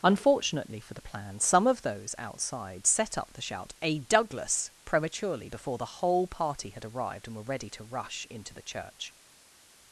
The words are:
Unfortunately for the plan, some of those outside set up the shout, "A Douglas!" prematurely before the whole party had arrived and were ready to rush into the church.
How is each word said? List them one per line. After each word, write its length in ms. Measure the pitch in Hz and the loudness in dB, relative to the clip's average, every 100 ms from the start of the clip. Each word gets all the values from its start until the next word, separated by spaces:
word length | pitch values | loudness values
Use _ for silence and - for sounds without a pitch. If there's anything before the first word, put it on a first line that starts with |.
Unfortunately 760 | 180 196 277 277 - 151 110 107 | 8 8 6 4 2 -2 -4 -10
for 160 | - | -10
the 60 | - | -12
plan, 380 | - 107 101 98 | -10 -10 -10 0
some 280 | - 180 233 | 6 8 6
of 160 | 247 | 4
those 320 | 135 101 - - | 0 -4 -8 -8
outside 720 | 113 - - 127 98 92 - | -8 -6 -6 -4 -8 2 4
set 320 | - 220 - | 4 2 -2
up 140 | - | -6
the 80 | - | -8
shout, 320 | - 95 - - | -8 -8 -10 -4
"A 160 | 160 156 | 0 0
Douglas!" 720 | 127 220 226 127 - - - - | 6 4 4 -6 -2 -2 -2 -10
prematurely 680 | - 160 160 - 208 143 143 | 0 0 0 -4 -4 -4 -6
before 280 | 156 - 120 | -8 -6 -4
the 240 | 120 - | -6 -2
whole 260 | 180 180 180 | 2 2 2
party 440 | - 160 139 101 | -2 -2 -2 -8
had 160 | 104 110 | -10 -8
arrived 420 | 120 110 95 - | -4 -4 -6 -10
and 80 | 110 | -10
were 60 | |
ready 260 | 107 135 104 | -6 -6 -6
to 160 | - | -12
rush 420 | 110 123 - - - | -8 -8 -8 -10 -10
into 240 | 117 - | -12 -12
the 80 | - | -14
church. 520 | - - 92 - - - - - - - - - - | -10 -10 -10 -12 -14 -14 -20 -20 -20 -20 -20 -20 -20